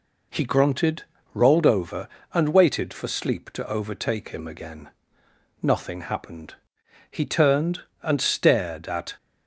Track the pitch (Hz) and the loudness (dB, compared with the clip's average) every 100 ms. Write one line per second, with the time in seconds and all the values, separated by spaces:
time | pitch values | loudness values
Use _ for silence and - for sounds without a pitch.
0 | _ _ _ - 127 135 143 131 160 160 | _ _ _ -6 0 2 2 2 -2 -2
1 | - _ _ 104 123 160 151 104 87 92 | -16 _ _ 2 4 6 4 2 -2 -8
2 | - - _ 180 151 175 180 - 90 - | -10 -18 _ 0 4 6 4 2 -6 -8
3 | 117 - 139 98 - - - 110 104 101 | -8 -6 -4 -6 -8 -10 -6 -4 -4 -4
4 | - 110 - 87 80 78 82 78 76 _ | -4 -4 -6 -10 -10 -10 -12 -14 -18 _
5 | _ _ _ _ _ _ 151 110 - 90 | _ _ _ _ _ _ 0 0 -2 -10
6 | - 104 - 82 78 - _ _ _ _ | -6 -6 -6 -14 -14 -20 _ _ _ _
7 | _ - 147 - 147 143 165 175 - _ | _ -6 -4 2 4 4 0 -6 -12 _
8 | 156 147 - - 165 117 87 82 87 87 | -4 -2 -2 2 4 4 0 -8 -6 -6
9 | - - _ _ | -6 -16 _ _